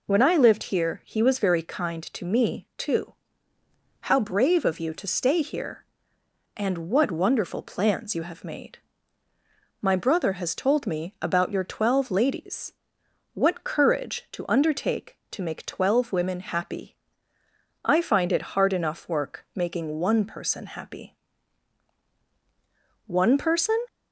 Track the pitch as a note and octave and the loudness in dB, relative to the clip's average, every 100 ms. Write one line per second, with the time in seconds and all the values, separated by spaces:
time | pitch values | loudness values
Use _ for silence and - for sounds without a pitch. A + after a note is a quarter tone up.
0 | - G3+ C4+ F4+ A#3+ G#3+ - F#3 E3 - | 2 4 6 6 6 6 0 -2 -2 -4
1 | - G#3+ A#3 B3+ F#3+ E3+ E3 - F3 E3 | -6 2 2 4 2 2 0 -6 -4 -4
2 | - - F3 A3+ G#3 F3+ - - - C4+ | -10 -8 -2 2 2 -2 -12 -10 -2 -2
3 | - _ _ _ _ _ _ _ _ _ | -2 _ _ _ _ _ _ _ _ _
4 | - C#4 G#3+ F#3 C#4 F4+ F3 D#3+ D#3+ D#3 | 0 2 2 2 4 4 2 -2 -6 -6
5 | - - B3 E4+ - - - - _ _ | -6 -2 0 0 -2 -6 -8 -12 _ _
6 | _ _ _ _ _ - G3 F3 E3 B3+ | _ _ _ _ _ -4 -2 -2 0 2
7 | C4 E3 F#3+ C4 F3+ D#3 - - G#3 F3 | 2 2 2 2 0 -6 -8 -2 0 0
8 | G#3 E3 E3+ E3 F3 - - - _ _ | -4 -6 -6 -10 -10 -10 -12 -20 _ _
9 | _ _ _ _ _ _ _ _ F#3+ F#3+ | _ _ _ _ _ _ _ _ 0 2
10 | A#3+ E4+ B3 F3+ E3+ - C4 D4 G3 D#3 | 2 2 2 -2 -6 -2 0 2 0 -4
11 | E3+ _ E3 F3+ F#3 G3 F#3 - A3+ C4+ | -6 _ 0 0 2 -2 -4 -2 2 2
12 | B3+ F#3+ C4 - - - - _ _ _ | 0 0 0 -2 -10 -14 -14 _ _ _
13 | _ _ _ - C#4 F4+ - - C#4 E3 | _ _ _ 0 0 0 -6 2 2 2
14 | - - _ - - A#3+ D#4 C4+ - D3+ | -4 -10 _ -12 0 2 2 0 -2 -4
15 | - _ _ - F3 D#3+ - - F#3+ A#3 | -8 _ _ -6 -6 -6 -10 0 2 2
16 | B3 F3+ F3+ F3+ - E3+ - E3+ - _ | 2 -2 -2 -4 -4 -6 -4 -10 -10 _
17 | _ _ _ _ _ _ _ _ - D#4 | _ _ _ _ _ _ _ _ 0 0
18 | E4 G3+ F3 E3+ - - G3 F#3 D#3+ D#3+ | 2 0 2 0 0 2 2 2 -2 -6
19 | - D#3 C#3 - _ - F3 E3+ D#3+ D#3 | -4 -4 -4 -10 _ -4 -2 -2 -4 -2
20 | F3+ A3+ G#3 - - - G3 - - - | 2 2 0 -6 -8 -8 -8 -12 -12 -14
21 | - _ _ _ _ _ _ _ _ _ | -14 _ _ _ _ _ _ _ _ _
22 | _ _ _ _ _ _ _ _ _ _ | _ _ _ _ _ _ _ _ _ _
23 | - F3+ F#3+ C#4 E4 E4+ - A4+ A#4+ _ | -4 2 4 4 2 0 0 -2 -2 _
24 | _ | _